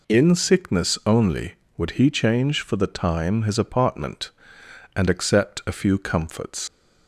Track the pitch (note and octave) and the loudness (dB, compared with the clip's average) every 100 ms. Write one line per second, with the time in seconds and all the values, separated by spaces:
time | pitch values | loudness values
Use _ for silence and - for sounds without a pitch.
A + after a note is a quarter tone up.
0 | - A2 D#3+ F3 - F#3 - F#2 E2+ - | 2 4 4 2 2 0 2 -2 -2 -2
1 | - A#2 G#2 C2+ A#1+ - _ - E2+ - | 2 4 2 0 -6 -14 _ -8 -6 2
2 | C3+ - A#2 A#2+ C3+ D3 - G#2 F#2+ - | 2 2 0 0 0 -4 -4 -2 -2 -2
3 | F2 E2 E2 A2+ A2 G2+ G2+ B2 B2+ - | -2 -2 -2 -2 -2 -2 -2 0 0 -2
4 | C#2 - - _ - - - - - - | -10 -10 -14 _ -20 -20 -20 -20 -8 -2
5 | F#2 F2+ - G#2 - - - - G2+ F#2+ | 0 0 2 0 0 -8 -10 -2 0 0
6 | - F2 D#2+ - - - - _ _ _ | -2 -4 -4 -10 -12 -12 -14 _ _ _